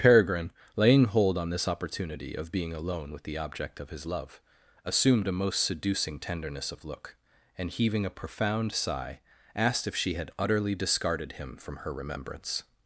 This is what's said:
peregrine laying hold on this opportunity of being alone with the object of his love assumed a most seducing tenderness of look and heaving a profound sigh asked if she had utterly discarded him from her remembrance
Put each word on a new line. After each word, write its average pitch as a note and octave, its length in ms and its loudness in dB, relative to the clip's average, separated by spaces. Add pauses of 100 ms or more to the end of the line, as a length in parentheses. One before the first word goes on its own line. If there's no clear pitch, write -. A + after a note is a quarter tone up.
peregrine F#2+ 500 8 (240)
laying B2 300 8
hold G2+ 320 4
on E2+ 140 -2
this F2 160 -2
opportunity D#2+ 680 -4
of E2 180 -6
being E2+ 220 -2
alone D#2+ 420 -6
with D2 120 -12
the D2+ 120 -6
object D2+ 440 -8
of D2+ 100 -10
his D#2 160 -10
love E2 340 -6 (440)
assumed A2 420 4
a F#2+ 60 0
most F#2+ 320 0
seducing E2+ 560 -2
tenderness D#2 500 -6
of - 140 -14
look - 320 -12 (400)
and F2+ 120 -4
heaving G#2 380 0
a F#2 40 -4
profound A2 600 -2
sigh C2+ 480 -4 (360)
asked A#2 320 0
if G2+ 100 -4
she - 160 -2
had E2 260 -4
utterly G2+ 360 0
discarded E2+ 580 -2
him C2+ 240 -10
from - 200 -10
her D2+ 180 -8
remembrance - 720 -8 (200)